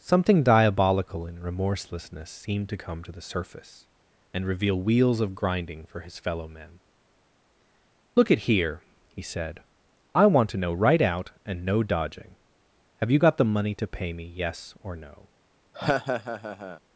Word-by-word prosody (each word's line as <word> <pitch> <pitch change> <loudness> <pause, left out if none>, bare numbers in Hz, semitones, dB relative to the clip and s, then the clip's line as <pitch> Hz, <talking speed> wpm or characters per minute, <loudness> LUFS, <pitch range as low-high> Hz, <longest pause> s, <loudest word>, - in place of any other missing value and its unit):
Something 180 0 +5
diabolical 95 - +4
in 85 0 -14
remorselessness 90 -3 -6
seemed 100 -2 -6
to 105 - -6
come 85 -3 -10
to - - -14
the - - -16
surface, - - -11 0.4
and 95 +1 -4
reveal 95 0 -1
wheels 115 +3 +3
of 100 -4 -2
grinding 90 -5 -4
for - - -13
his 85 0 -15
fellow 85 -2 -6
men. 80 +2 -20 1.4
"Look 245 - +6
at 110 - +3
here," 85 -9 +1 0.3
he - - -13
said, - - -8 0.5
"I 200 +5 +8
want 130 - +5
to - - -6
know 90 -2 -2
right 115 - +4
out, 90 -2 0
and 90 -3 -8
no 105 +4 +2
dodging. 80 -7 -5 0.6
Have 110 - -2
you 140 - +6
got 160 0 +5
the 135 - +4
money 105 -1 0
to 110 +1 -6
pay 90 -4 -7
me 85 0 -12
yes 85 -1 -7
or 90 - -10
no?" 75 -3 -19
95 Hz, 155 wpm, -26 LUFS, 85-110 Hz, 1.4 s, I